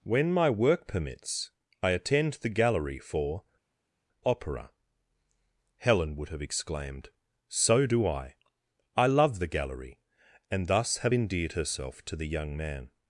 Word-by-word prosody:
"When 140 - +2
my 170 -4 +5
work 125 +8 +3
permits, 75 -9 -5 0.3
I 95 - +4
attend 140 - +2
the 115 - -4
gallery 105 - +1
for, 70 +2 -4 0.8
Opera." - - -2 1.1
Helen 75 -2 +3
would 75 0 -9
have 80 -2 -9
exclaimed, 70 -1 -5 0.4
"So 115 +5 +5
do 120 -2 +3
I. 70 -4 -5 0.6
I 125 - +6
love 140 -6 +5
the 90 - -2
gallery," 65 -4 -6 0.5
and 95 -3 -2
thus 115 +3 +3
have 120 0 +1
endeared 95 -9 0
herself 65 -1 -4
to - - -7
the 80 -1 -6
young 75 -2 -5
man. 75 -5 -7
90 Hz, 135 wpm, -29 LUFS, 75-120 Hz, 1.1 s, I